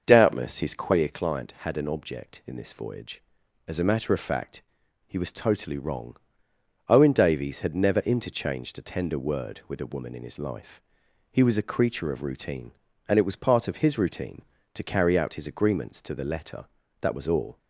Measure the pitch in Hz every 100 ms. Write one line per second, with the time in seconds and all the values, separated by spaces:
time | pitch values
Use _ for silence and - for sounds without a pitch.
0 | - 117 107 64 60 - 73 - - 90
1 | 76 - 85 71 58 - 82 73 73 78
2 | - 62 - - - 60 55 - 55 50
3 | 57 - _ _ _ _ - 80 90 110
4 | - 92 - 69 - - _ _ _ _
5 | _ 92 87 - 117 107 - 71 71 65
6 | 58 - _ _ _ _ _ _ - 123
7 | 151 127 90 73 71 - 85 80 98 98
8 | - 120 95 - 78 65 62 - - 92
9 | 87 76 67 71 55 - - 67 65 69
10 | 62 60 60 - 71 55 - - _ _
11 | _ _ _ - 127 107 - - 120 -
12 | 78 65 69 65 - 67 60 _ _ _
13 | - 104 95 - - 120 - - 156 135
14 | 90 - 58 - _ _ _ - - 101
15 | 87 90 78 - 73 - 107 90 55 -
16 | - 67 69 80 - - - _ _ _
17 | 76 60 71 82 55 -